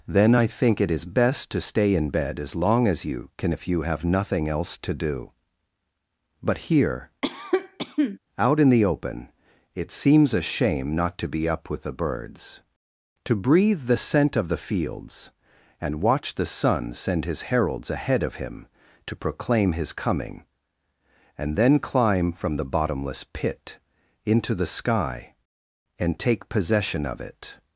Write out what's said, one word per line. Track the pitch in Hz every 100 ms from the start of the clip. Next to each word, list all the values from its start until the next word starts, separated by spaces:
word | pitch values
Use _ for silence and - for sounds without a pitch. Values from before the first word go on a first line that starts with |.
| -
Then | 90 110
I | 120 117
think | - 123 104
it | 98
is | 80 87
best | 110 123 - -
to | 90
stay | - - 104
in | 92 76
bed | 80 71 69
as | 71 85
long | 90 117 117
as | 80
you | 80 62 64 -
can | 90
if | 80 -
you | 87
have | 78 76
nothing | 85 95 - 90 78
else | 76 87 -
to | -
do. | 73 78 67 52 _ _ _ _ _ _ _ _ _ _ _
But | 104 95
here, | - 160 90 64 - _ - - - 381 381 _ - - 262 196 _ -
out | 113 151
in | 143
the | 123 101
open, | 76 65 57 - _ _ _ _
it | 90 82
seems | - 143 151 147
a | 98
shame | - - 117 73 67 80
not | 87 -
to | 78
be | 78 80
up | 78 -
with | 76
the | 78
birds | 69 80 60 57 - - - _ _ _ _ _ _
to | - 110
breathe | 104 170 214 185 123
the | 120
scent | - 151 147 120
of | 87
the | 82
fields | - 98 69 52 53 - - _ _ _ _ _
and | 78 78
watch | 104 139 -
the | - 87
sun | - 135 82 58
send | - - 85
his | 80 78
heralds | - 123 87 64 -
ahead | 82 - 127
of | 76 -
him | 64 57 - _ _ _ -
to | 98
proclaim | 82 - - 117 98
his | 82 78
coming | - 120 78 55 50 _ _ _ _ _ _ _ _ _ -
and | 73 78
then | 123 147
climb | - 131 113 95 87
from | 85 87 73
the | 69
bottomless | 80 76 69 67 65 -
pit | - 117 - - - _ _ _ _ -
into | 113 - 95
the | 85
sky | - - 110 71 60 - _ _ _ _ _ _ _
and | 87 82
take | 123 117 -
possession | 110 85 107 95 80 71
of | 58
it." | 50 - - - _